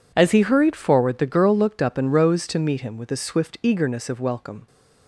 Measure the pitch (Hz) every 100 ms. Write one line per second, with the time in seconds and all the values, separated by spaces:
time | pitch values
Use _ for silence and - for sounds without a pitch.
0 | _ - 175 214 202 269 311 - - 139
1 | 123 120 139 170 190 208 214 - 127 -
2 | 135 151 160 170 - 165 156 135 120 113
3 | 120 139 - 165 160 - 240 202 143 120
4 | - 120 127 120 - 107 - _ _ _